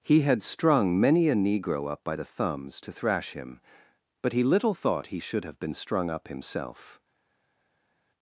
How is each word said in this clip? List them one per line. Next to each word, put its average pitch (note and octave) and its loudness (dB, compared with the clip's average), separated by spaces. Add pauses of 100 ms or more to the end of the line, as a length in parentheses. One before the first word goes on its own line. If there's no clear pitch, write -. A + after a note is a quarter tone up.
He D3+ 6
had C3+ 2
strung A2 2
many D#3 4
a C3+ 2
negro F#2+ 0
up D2 -8
by D#2+ -4
the D#2 -4
thumbs C#2+ -4
to F#2+ -12
thrash F#2+ -2
him, B1+ -12 (600)
but B2 0
he B2 2
little F#3+ 2
thought G2 -2
he F2+ -4
should - -4
have D2+ -14
been D#2+ -4
strung F#2 -2
up D#2+ -6
himself. C2+ -10 (1200)